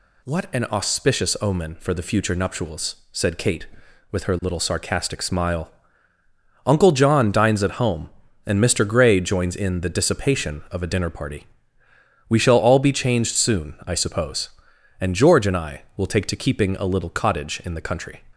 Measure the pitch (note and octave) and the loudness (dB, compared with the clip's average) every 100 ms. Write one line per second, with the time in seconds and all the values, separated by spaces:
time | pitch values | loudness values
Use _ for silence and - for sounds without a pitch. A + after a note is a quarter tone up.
0 | _ _ - E3 G3 B2+ A#2 G#2 - - | _ _ -6 -6 -2 -4 -2 -2 -2 0
1 | C#3 - F#2 - G#2+ F#2 D#2+ E2 - F2 | 0 0 -2 -2 -2 -2 -4 -8 -6 -4
2 | - G#2 - F2+ F#2 - D#2+ D#2 - - | -2 -2 0 -2 -4 -4 -8 -6 -10 -10
3 | _ - F#2 E2 - E2 - - - - | _ -4 -2 0 -4 -4 -10 -18 -20 -20
4 | _ F#2 - F2+ F2+ E2+ - E2 - F2+ | _ -6 -2 -2 -2 -4 -4 -4 -2 -4
5 | - - - F2+ F2 E2+ D#2+ _ _ _ | -4 -8 -4 -2 -2 -2 -6 _ _ _
6 | _ _ _ _ _ _ - D#3 G3 C3+ | _ _ _ _ _ _ 2 6 6 6
7 | C#3 D3 A2 G2+ A2 G#2+ G2 - A#2 D#2+ | 4 4 4 4 2 2 -2 0 -2 -2
8 | D#2+ - _ _ - G2+ A#2+ - G2+ A#2 | -8 -18 _ _ -2 2 2 2 2 4
9 | B2 F#2+ F2+ F#2 F2+ - G2 F2+ F2 F2+ | 6 4 2 -2 -2 -2 -4 -2 -2 -2
10 | - G2+ C#3+ C3+ - D2 - F2+ F2 F#2 | -2 -2 0 -2 -4 -10 -10 -8 -4 -2
11 | E2+ - D2 C#2+ - _ _ _ _ _ | -4 -6 -12 -12 -18 _ _ _ _ _
12 | _ _ _ A2+ - A#2+ A2+ C3+ C#3 C3+ | _ _ _ 2 6 6 8 6 4 0
13 | B2+ A#2+ A2+ - - G2+ D2 - - E2+ | 0 0 0 0 0 0 -4 -12 -6 -4
14 | - - D2 - - - _ _ _ - | -2 -4 -4 -6 -10 -14 _ _ _ -6
15 | F#2 F2+ D3 D#3+ G2+ F2+ D2+ C#2 - - | -4 4 6 6 4 -2 -6 -14 -16 -6
16 | F#2+ G#2+ - - - - G2 F#2+ F#2+ F#2+ | 0 0 0 -4 -4 0 0 0 -2 -2
17 | E2+ - A2 E2 D2 - F2+ E2 - E2+ | -2 -2 -2 -2 -6 -10 -8 -8 -6 -8
18 | - - - | -8 -16 -20